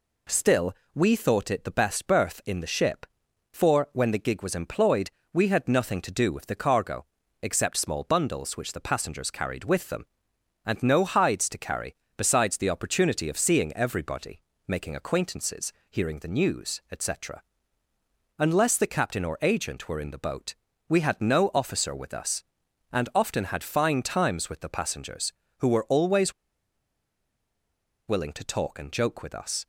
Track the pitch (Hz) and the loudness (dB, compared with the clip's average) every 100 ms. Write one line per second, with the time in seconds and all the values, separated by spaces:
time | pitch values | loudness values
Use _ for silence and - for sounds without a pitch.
0 | _ _ - - - 117 87 - _ 135 | _ _ -4 2 6 4 2 -4 _ 2
1 | 196 226 - 107 - 101 - - 104 - | 4 4 4 4 2 -4 -2 0 0 0
2 | - 185 90 - - 90 82 - 139 - | 2 4 4 -2 -6 -4 -4 0 0 0
3 | - _ _ _ _ - 170 147 139 123 | -16 _ _ _ _ 2 4 4 2 0
4 | 120 107 120 104 95 87 85 - 214 117 | 2 2 0 -2 -2 -6 -6 2 4 4
5 | 98 _ _ 165 202 190 - 127 - 92 | 0 _ _ 2 4 2 4 2 2 -6
6 | - 95 117 71 - 104 147 123 95 64 | -4 0 0 0 -8 -4 2 2 2 -8
7 | - _ _ _ 95 - 98 - - 76 | -10 _ _ _ -4 0 0 -2 -4 -4
8 | 71 170 147 73 69 - 76 - - 127 | 0 0 0 -4 -6 -8 -10 -10 -4 -4
9 | - 71 65 - 69 65 120 180 - 55 | -4 -6 -8 -4 -6 -6 -2 -2 -2 -10
10 | - _ _ _ _ _ - 110 123 147 | -10 _ _ _ _ _ -6 -2 2 2
11 | 190 208 175 101 - - - 62 60 _ | 2 2 2 2 -2 -4 -6 -6 -6 _
12 | _ - 101 131 107 - 95 85 - - | _ -4 2 2 2 0 0 0 -2 2
13 | 180 110 76 71 - 160 78 - 123 98 | 2 2 -4 -2 2 2 2 -2 -2 -2
14 | 78 65 - - _ _ - 90 - 71 | -4 -8 -8 -18 _ _ -4 -4 -4 -10
15 | - 175 180 - - - - _ _ - | -2 0 0 -4 -8 -6 -10 _ _ -2
16 | 82 76 78 110 190 64 - - _ - | -2 -4 -4 0 0 0 -6 -10 _ -6
17 | - - - - _ _ _ _ _ _ | -6 -6 -10 -14 _ _ _ _ _ _
18 | _ _ _ - 156 175 233 - 214 - | _ _ _ 0 2 4 4 2 0 0
19 | 120 104 87 78 156 220 - 65 - 78 | -2 -2 -4 0 0 0 -4 -10 -6 -6
20 | 73 69 78 67 - - _ _ _ 165 | -6 -6 -6 -6 -10 -18 _ _ _ 2
21 | 151 - 110 143 190 143 - - - 69 | 2 0 2 4 4 0 -2 -4 -4 -6
22 | 65 60 - - _ _ _ _ _ 123 | -8 -8 -6 -6 _ _ _ _ _ -4
23 | 120 190 214 - 95 90 - 151 156 139 | 0 0 0 -2 -4 -6 -2 0 2 0
24 | - 185 160 87 - - 78 - 82 73 | 0 0 0 0 -6 -8 -8 -6 -4 -6
25 | 69 - - _ _ _ 131 113 - 139 | -10 -8 -8 _ _ _ 2 2 4 2
26 | 175 196 185 - _ _ _ _ _ _ | 4 2 2 -4 _ _ _ _ _ _
27 | _ _ _ _ _ _ _ _ _ _ | _ _ _ _ _ _ _ _ _ _
28 | - 101 76 - - - 80 - 71 - | -2 -2 0 -6 -6 -2 -4 -6 -8 0
29 | 117 - 76 - - - | 0 0 -12 -10 -6 -6